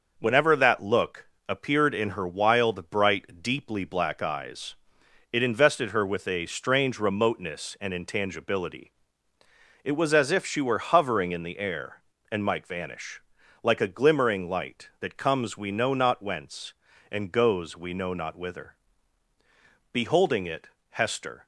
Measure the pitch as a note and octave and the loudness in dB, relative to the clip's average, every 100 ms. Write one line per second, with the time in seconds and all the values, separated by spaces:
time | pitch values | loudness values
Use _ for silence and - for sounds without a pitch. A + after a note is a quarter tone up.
0 | _ _ A2 C3 D#3 D3+ B2+ - G2+ A2+ | _ _ 2 4 4 6 6 4 2 2
1 | E2+ - - _ - G2 - D3 D3 G#2 | 2 -6 -20 _ -10 -8 0 2 2 2
2 | G#2+ G2 F2+ F#2 G#2 A#2+ A#2 F#2+ E2 G#2 | -4 -4 -6 2 4 4 2 -2 -4 2
3 | G#2 G2 - F2 A#2 C#3+ - G#2 F2+ F#2 | 4 2 -4 -10 -6 -6 -4 -6 -4 -2
4 | E2 D2+ E2 D2 B1+ B1+ - - _ _ | -2 -2 -4 -4 -8 -12 -16 -16 _ _
5 | _ _ _ A#2+ B2 A2 D3 - A2+ A2 | _ _ _ -2 0 4 4 4 -2 0
6 | G2 G2 G2+ F2+ E2+ - C3 C3+ C3+ G#2 | 0 -2 -2 -4 -4 -6 0 2 0 0
7 | G#2 G2 A2+ A2+ F2 D2 - - G2+ F2+ | -2 2 2 0 -8 -10 -12 -10 -8 -6
8 | E2+ G#2+ G2 E2 D2 G2 E2+ C#2 - _ | -6 -4 -4 -8 -4 -4 -4 -10 -20 _
9 | _ _ _ _ _ _ _ _ - C#3+ | _ _ _ _ _ _ _ _ -4 0
10 | D#3+ D3+ C3 F#3 - C#3+ C3 G#2 - E3+ | 4 4 4 0 0 -2 0 0 4 4
11 | C#3 A2 F2+ F2 E2+ - G2+ D#2+ C2 - | 6 2 0 -2 -6 -6 -6 -6 -10 -16
12 | _ _ _ A2 G2+ E2+ - F2 D2+ A#1 | _ _ _ -4 -2 -4 -6 -10 -8 -12
13 | - - _ _ _ _ A2+ A2+ G#2 - | -14 -16 _ _ _ _ 0 2 0 4
14 | C#3 D3+ A#2+ G2 F2 F2+ C#2 _ - _ | 4 4 2 0 -2 -4 -6 _ -20 _
15 | F#2+ - C3+ C3+ A2+ - G2+ G2+ B2+ C3+ | -12 -2 0 0 -2 -6 -6 -2 -2 2
16 | B2+ - G2 E2+ C#2 - - _ _ _ | 0 0 -4 -8 -8 -16 -16 _ _ _
17 | _ G#2 G2 A#2 A#2+ F#2 D#2+ E2 F2 F2+ | _ -8 -2 2 4 2 -4 -10 -8 -6
18 | F#2 F2+ D#2 E2 F2+ F2 - _ _ _ | -4 -4 -8 -8 -10 -10 -18 _ _ _
19 | _ _ _ _ _ _ _ _ _ A#2+ | _ _ _ _ _ _ _ _ _ -6
20 | A#2 E3 F#3 A#2 F2 D#2+ - _ _ - | 0 2 2 0 -2 -10 -14 _ _ -4
21 | A2 - D#2 A#1+ | -2 -2 -12 -14